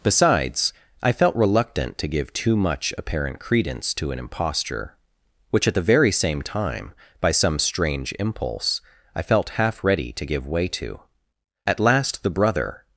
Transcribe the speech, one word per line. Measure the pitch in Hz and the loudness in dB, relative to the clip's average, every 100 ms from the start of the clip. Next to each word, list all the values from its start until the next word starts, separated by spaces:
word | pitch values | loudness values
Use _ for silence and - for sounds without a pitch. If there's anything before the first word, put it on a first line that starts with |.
Besides, | 117 - 170 98 65 - - _ _ _ | 2 4 4 4 0 -2 -4 _ _ _
I | 123 | -2
felt | - 180 | 4 2
reluctant | - 101 107 117 - 62 - | 4 4 4 2 -4 -6 -6
to | 76 | -4
give | 76 67 | -2 -4
too | - 113 | -2 2
much | 110 92 71 - - | 2 2 0 -4 -8
apparent | - 80 69 - | -4 -4 -4 -6
credence | - 117 82 64 - | 0 0 0 -6 -6
to | - 71 | -6 -6
an | 64 | -6
imposture, | 64 - 82 76 - 58 53 _ _ _ _ _ _ | -10 -4 -2 -2 -6 -8 -10 _ _ _ _ _ _
which | 107 - | 0 2
at | |
the | 98 | 2
very | 85 127 127 | 4 4 4
same | - 85 73 | 2 0 -2
time, | - 104 95 55 52 - - _ | -4 -4 -4 -6 -10 -18 -20 _
by | 87 | 0
some | - 92 76 | 2 2 2
strange | - - 80 69 65 - | -2 0 -2 -2 -6 -4
impulse, | 104 - 62 55 - - _ _ _ | -4 -2 -6 -4 -4 -4 _ _ _
I | - | -8
felt | - 107 - - | 2 2 2 0
half | 113 - | -2 2
ready | 95 95 60 | 2 2 0
to | - | -8
give | 71 73 65 | -4 -4 -2
way | 82 90 | -2 -2
to. | - 57 50 _ _ _ _ _ _ - | -4 -8 -10 _ _ _ _ _ _ -4
At | 95 | 2
last | 110 135 131 - | 4 4 0 -4
the | 101 | -2
brother | 85 107 85 53 - _ | 2 2 2 -4 -8 _